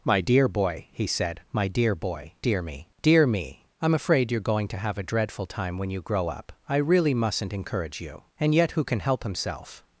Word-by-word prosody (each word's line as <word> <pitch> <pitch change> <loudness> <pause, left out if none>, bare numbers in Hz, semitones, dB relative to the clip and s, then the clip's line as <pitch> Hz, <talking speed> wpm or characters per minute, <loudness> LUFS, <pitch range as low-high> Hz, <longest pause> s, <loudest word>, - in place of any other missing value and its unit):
"My 95 - +4
dear 130 +7 +5
boy," 95 -7 -2
he - - -3
said, 85 -1 -1
"my 105 -6 0
dear 110 +1 +1
boy 80 -2 -7
dear 110 -6 +1
me, 80 -1 -10
dear 155 0 +7
me. 95 - -3
I'm 160 0 +3
afraid 150 -6 +3
you're 115 -2 0
going 105 0 -1
to - - -7
have 105 +1 -4
a - - -3
dreadful 110 -1 -2
time 90 -1 -5
when 95 0 -4
you 95 -1 -5
grow 95 -3 -1
up. - - -9 0.2
I 140 - 0
really 155 0 +4
mustn't 110 -4 -1
encourage 95 -5 -5
you. - - -12
And 150 0 +3
yet, 170 0 +4
who 155 -2 0
can 120 -5 -2
help 130 0 0
himself?" 100 -7 -6
105 Hz, 215 wpm, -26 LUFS, 95-130 Hz, 0.2 s, dear